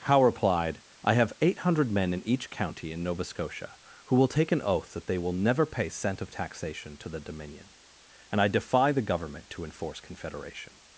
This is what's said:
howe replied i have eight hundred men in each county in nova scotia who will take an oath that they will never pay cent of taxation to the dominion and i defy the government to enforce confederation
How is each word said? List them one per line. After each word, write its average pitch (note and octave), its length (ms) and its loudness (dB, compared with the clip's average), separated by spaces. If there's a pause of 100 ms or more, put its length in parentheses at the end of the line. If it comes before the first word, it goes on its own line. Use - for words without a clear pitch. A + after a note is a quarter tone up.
howe C#3 180 6
replied F2+ 580 2 (220)
i A2 100 4
have A2+ 280 4
eight F3 180 2
hundred D3+ 320 2
men F#2+ 220 2
in F2+ 140 -4
each B2+ 240 0
county D#2+ 400 -6
in E2 120 -6
nova F2 220 -2
scotia - 520 -8 (280)
who C3 100 2
will C3 140 6
take D#3+ 220 0
an D#3 100 0
oath F#2+ 320 0
that - 140 -8
they F#2 120 0
will F2 140 -2
never A#2+ 320 2
pay G2+ 240 -4
cent G2 320 -4
of F#2+ 100 -8
taxation D#2+ 640 -8
to - 120 -12
the D#2+ 100 -8
dominion D2+ 560 -14 (560)
and G#2 100 2
i G2+ 60 6
defy B2+ 460 4
the C3+ 80 2
government E2 500 -4
to F2 140 -8
enforce D#2 360 -8
confederation D2+ 800 -12 (180)